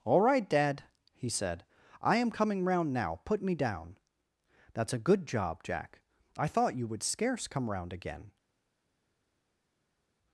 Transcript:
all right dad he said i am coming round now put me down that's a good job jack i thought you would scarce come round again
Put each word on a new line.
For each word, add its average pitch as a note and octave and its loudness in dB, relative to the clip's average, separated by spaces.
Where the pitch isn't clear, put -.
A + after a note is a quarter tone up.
all C#3 6
right B3 4
dad D3 2
he - -6
said F2+ -2
i E3+ 2
am A#3+ 2
coming G3+ 0
round F3 2
now F#2 0
put - 0
me F#3+ 0
down F#2+ -2
that's A#2 -2
a A2+ -4
good F#3 4
job F2+ -2
jack - -6
i D3 0
thought A3+ 0
you A#2 -4
would A2 -6
scarce - -2
come B2 -4
round F2+ -4
again F2 -10